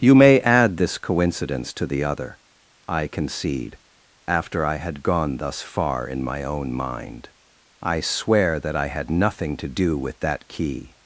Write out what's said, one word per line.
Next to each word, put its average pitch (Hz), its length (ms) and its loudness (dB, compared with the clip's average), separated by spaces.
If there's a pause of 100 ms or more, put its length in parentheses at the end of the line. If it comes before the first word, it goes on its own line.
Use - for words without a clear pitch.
"You 131 120 10
may 135 240 10
add 120 380 4
this 87 200 0
coincidence 85 760 -2
to - 120 -4
the 69 180 -2
other," 67 360 -6 (480)
I 80 200 -4
concede, 69 720 -6 (500)
after 82 380 -2
I 76 120 -2
had 73 260 -8
gone 78 340 0
thus 69 240 -8
far 67 460 -4
in 67 160 -6
my 67 180 -6
own 69 320 -6
mind. 58 560 -8 (540)
"I 82 160 -2
swear 90 600 0
that 76 140 -6
I 73 120 -2
had 71 240 -8
nothing 85 460 -2
to 76 100 -10
do 76 320 -2
with 67 220 -8
that 76 260 -6
key." 69 480 -8 (100)